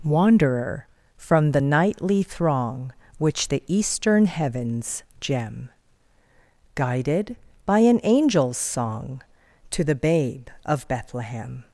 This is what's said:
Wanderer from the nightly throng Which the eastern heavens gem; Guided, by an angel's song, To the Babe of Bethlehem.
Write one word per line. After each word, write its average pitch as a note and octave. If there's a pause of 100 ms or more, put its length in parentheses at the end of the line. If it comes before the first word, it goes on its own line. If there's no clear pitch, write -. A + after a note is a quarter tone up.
Wanderer D3+ (280)
from D#3
the C#3
nightly F3+
throng B2+ (240)
Which -
the C#3+
eastern G#3+
heavens B2 (180)
gem; A#2+ (1040)
Guided, D3 (300)
by G3+
an A#3+
angel's G#3
song, B2+ (480)
To E3+
the D3
Babe C#3+ (160)
of D3+
Bethlehem. A#2+ (100)